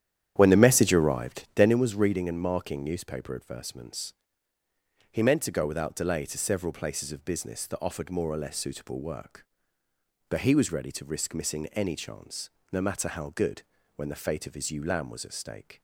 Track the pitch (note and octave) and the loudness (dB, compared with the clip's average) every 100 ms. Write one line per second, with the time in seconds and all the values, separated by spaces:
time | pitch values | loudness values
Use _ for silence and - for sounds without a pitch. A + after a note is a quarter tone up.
0 | _ _ _ - G2 F#2+ A#2+ C3 G#2 F2+ | _ _ _ 8 10 12 10 8 6 6
1 | D#2 B1+ B1 - - - G#2+ A#2+ B2+ G2+ | 4 0 -6 -12 -6 6 6 6 2 2
2 | G2+ F#2 F2 E2+ F2+ F2+ - C#2+ C#2+ F2 | 0 0 -2 -2 -2 -2 -4 -6 -4 -6
3 | - C2 - B1+ _ A#1+ - C2 A#1 - | -6 -10 -8 -10 _ -12 -12 -14 -12 -10
4 | - _ _ _ _ _ _ _ _ _ | -12 _ _ _ _ _ _ _ _ _
5 | _ - A2+ D3+ - F2 D2+ D#2 D#2 - | _ 2 4 4 0 -2 -2 -2 -4 -2
6 | F2 E2 C#2 - - F#2+ F2 - D#2 - | -2 -2 -4 -6 -2 -2 -2 -4 -6 -6
7 | C#2+ D2+ - E2+ - A1+ - - F#2 - | -10 -10 -6 -6 -6 -10 -10 -6 -6 -6
8 | E2 F2+ E2 D#2 C#2 - C#2 C2+ - C2 | -6 -4 -2 -4 -6 -8 -8 -10 -10 -8
9 | D2+ B1+ - - _ _ _ _ _ _ | -8 -10 -14 -20 _ _ _ _ _ _
10 | _ _ _ E2+ G2+ D3 F#2 D#2+ C2 - | _ _ _ 0 4 4 2 -2 -6 -12
11 | C#2 D#2 - D#2+ - D2+ D2+ G#2+ G2 D2+ | -8 -6 -4 -6 -6 -6 -6 -4 -2 -4
12 | - G#1 - - - _ _ F#2 G2 F#2+ | -10 -14 -12 -12 -12 _ _ -2 -2 -2
13 | F2 F2 D2 - G2 - _ _ _ - | -6 -6 -8 -2 -2 -2 _ _ _ -8
14 | D2 D2 - D#2 - C#2+ - D2 D2+ F2+ | -8 -4 -4 -4 -6 -8 -8 -6 -4 -4
15 | C2 A#1 - - - G#1 _ - | -4 -12 -12 -12 -12 -14 _ -20